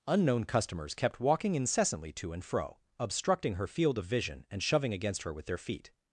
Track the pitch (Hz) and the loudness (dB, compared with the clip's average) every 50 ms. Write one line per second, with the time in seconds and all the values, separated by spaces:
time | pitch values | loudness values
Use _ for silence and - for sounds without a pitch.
0 | _ - 165 202 185 139 123 120 107 - - 117 - - 90 85 76 73 - - | _ 2 4 4 6 6 4 4 2 2 2 2 2 2 -6 -6 -6 -6 -2 0
1 | 131 120 - - 120 135 156 - - 208 180 143 127 113 - 240 202 - - 80 | 0 0 0 2 2 2 2 2 2 0 0 0 0 2 2 2 2 2 0 -4
2 | 78 78 76 - - 85 82 87 95 - - 107 76 - - _ _ _ _ - | -6 -10 -8 -8 -6 -6 -6 -6 -4 -2 -2 -2 -2 -2 -8 _ _ _ _ -6
3 | 123 113 - - - 190 185 - - 135 98 87 101 - - - 165 151 127 107 | -4 -4 -2 -2 2 0 0 2 0 -4 -2 -2 -4 -4 0 2 2 2 2 0
4 | 90 87 120 123 - - 71 64 - _ - 98 - - 156 151 139 120 104 90 | -2 0 0 0 0 -2 -6 -10 -12 _ -8 -4 -2 2 2 2 2 0 -2 0
5 | 104 101 98 - - 87 76 78 - - 90 - - - 104 - - - _ _ | -2 -2 -2 -2 -6 -6 -8 -8 -4 -4 -6 -4 -4 -6 -6 -8 -8 -18 _ _
6 | _ _ | _ _